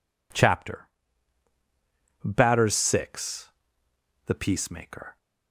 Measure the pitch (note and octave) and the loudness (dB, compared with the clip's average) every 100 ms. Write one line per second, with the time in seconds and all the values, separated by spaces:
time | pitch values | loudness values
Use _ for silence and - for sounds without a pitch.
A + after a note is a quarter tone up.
0 | _ _ _ - A2+ F2+ - - - _ | _ _ _ 2 4 4 -6 -16 -18 _
1 | _ _ _ _ _ _ _ _ _ _ | _ _ _ _ _ _ _ _ _ _
2 | _ _ A2+ G2+ A#2+ A#2+ A2 - - G2+ | _ _ -6 2 4 4 2 2 0 -2
3 | - - - - - _ _ _ _ _ | -4 -12 -12 -12 -18 _ _ _ _ _
4 | _ _ - G#2+ - F#2 - E2 - - | _ _ -6 -4 -2 -4 -4 -12 -14 -16
5 | - _ _ _ _ | -16 _ _ _ _